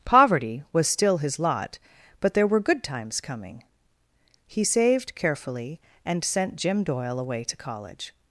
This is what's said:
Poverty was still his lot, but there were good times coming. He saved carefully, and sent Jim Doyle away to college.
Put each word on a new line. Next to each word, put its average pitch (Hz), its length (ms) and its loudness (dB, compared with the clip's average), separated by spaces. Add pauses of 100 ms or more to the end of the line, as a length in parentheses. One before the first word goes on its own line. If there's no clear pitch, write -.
Poverty 147 580 4 (100)
was 160 140 2
still 202 300 2
his 147 220 -4
lot, 151 400 -2 (400)
but 196 140 2
there 208 140 4
were 214 120 4
good 262 240 0
times 113 380 -8
coming. 113 420 -12 (840)
He - 180 -2
saved 240 520 2
carefully, 139 640 -4 (260)
and 170 180 -2
sent 190 320 -2
Jim 196 280 -2
Doyle 127 360 -4
away 127 260 -6
to - 100 -8
college. 104 580 -12 (160)